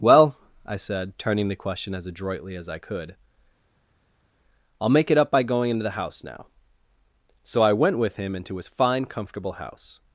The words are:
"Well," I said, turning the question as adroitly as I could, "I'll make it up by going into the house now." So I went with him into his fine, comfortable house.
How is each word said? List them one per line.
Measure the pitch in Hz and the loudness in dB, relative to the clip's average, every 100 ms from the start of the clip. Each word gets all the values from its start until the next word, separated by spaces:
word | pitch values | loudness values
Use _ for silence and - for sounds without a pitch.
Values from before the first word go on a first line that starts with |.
"Well," | 110 143 151 - _ _ | 10 8 8 2 _ _
I | - 101 | -10 -10
said, | - 98 95 - | -6 -6 -6 -6
turning | 110 104 101 | -2 0 0
the | |
question | 98 98 90 - | -2 -6 -6 -8
as | 92 90 | -8 -8
adroitly | 87 95 90 87 | -8 -6 -6 -8
as | 90 85 | -12 -10
I | 82 | -12
could, | - 98 80 - _ _ _ _ _ _ _ _ _ _ _ _ _ _ _ _ | -8 -8 -8 -16 _ _ _ _ _ _ _ _ _ _ _ _ _ _ _ _
"I'll | 110 | 2
make | 143 156 | 2 4
it | 151 | 2
up | 143 | 4
by | 135 | 2
going | 120 123 120 | 2 0 2
into | 113 | 0
the | 107 101 | -2 -6
house | 82 - | -8 -8
now." | 73 58 - _ _ _ _ _ _ _ _ _ | -16 -16 -20 _ _ _ _ _ _ _ _ _
So | - 120 | -4 2
I | 107 | 4
went | 104 170 131 | 4 2 2
with | 110 - | -2 -2
him | 98 | -6
into | 92 90 95 | -6 -8 -10
his | - | -10
fine, | - 123 131 | 0 0 0
comfortable | 127 - 101 104 92 | -4 -8 -10 -8 -8
house. | - 73 - - - _ | -8 -14 -14 -20 -20 _